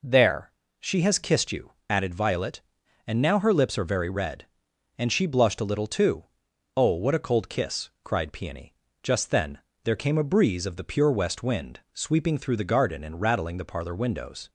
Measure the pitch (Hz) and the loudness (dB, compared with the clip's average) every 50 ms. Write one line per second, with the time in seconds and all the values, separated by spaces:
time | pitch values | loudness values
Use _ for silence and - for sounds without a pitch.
0 | - 127 120 131 120 95 76 71 - _ _ _ _ _ _ _ - - - 185 | -2 4 6 6 6 6 4 -2 -8 _ _ _ _ _ _ _ -6 -2 0 2
1 | 160 208 202 - - - 165 - - - 104 73 64 - _ _ _ - 104 98 | 2 2 2 0 2 0 0 0 2 -4 -6 -8 -8 -14 _ _ _ 0 0 0
2 | 95 92 87 90 107 107 92 87 92 87 - - _ _ _ _ _ _ _ _ | 0 -2 -2 0 0 0 2 0 -2 -6 -8 -12 _ _ _ _ _ _ _ _
3 | _ - 110 117 135 160 196 202 180 226 202 151 135 - - - 90 82 101 92 | _ -2 0 2 2 2 2 2 2 2 4 4 2 2 0 -4 -2 0 0 0
4 | 85 87 95 98 95 80 67 - - _ _ _ _ _ _ _ _ _ _ - | 0 -2 -2 -2 -4 -4 -6 -10 -16 _ _ _ _ _ _ _ _ _ _ -4
5 | 120 120 - - 190 165 131 127 120 104 - - 110 101 104 98 107 107 - - | -2 -2 0 0 -2 0 4 4 4 4 4 -2 -2 -2 -2 -2 -4 -4 0 2
6 | 208 175 90 76 - _ _ _ _ _ _ _ _ _ _ 131 127 107 87 85 | 2 2 2 -2 -10 _ _ _ _ _ _ _ _ _ _ 2 2 4 2 2
7 | 95 131 151 160 - - 123 113 - - - - 95 - - - - - _ _ | 0 -2 -2 -2 0 0 0 0 0 -2 -4 -4 -4 -4 -4 -8 -10 -12 _ _
8 | _ - 110 90 80 76 - - 95 80 67 65 - - _ _ _ _ _ _ | _ -4 -2 -2 -2 -4 -6 -10 -10 -10 -10 -12 -16 -20 _ _ _ _ _ _
9 | - - 127 - - - 151 113 80 71 71 - _ _ _ _ _ 117 113 - | -2 -2 -2 -2 0 0 0 0 0 -2 -8 -14 _ _ _ _ _ -2 -2 0
10 | - 139 151 156 151 139 175 220 196 117 90 87 87 98 87 92 87 - - 139 | 0 0 0 0 0 2 4 4 4 4 2 -2 -4 -6 -6 -8 -10 -4 0 2
11 | 147 151 127 101 90 87 - - - 127 123 87 69 62 62 - _ _ _ - | 2 2 4 2 0 -2 -2 -4 -2 -2 -2 -2 -4 -8 -14 -18 _ _ _ -12
12 | - - 151 160 151 170 156 131 - - 123 104 104 87 113 127 135 95 80 71 | -2 0 0 0 2 0 -2 -2 0 -2 0 0 0 2 2 2 2 2 -2 -6
13 | 76 78 80 85 95 110 120 104 82 85 87 90 87 - - 85 85 87 87 92 | -8 -10 -6 -2 0 0 0 0 -2 -4 -6 -6 -8 -6 -6 -6 -6 -6 -4 -4
14 | 120 123 98 71 62 64 - - - - | -2 -2 -2 -4 -6 -10 -12 -16 -16 -16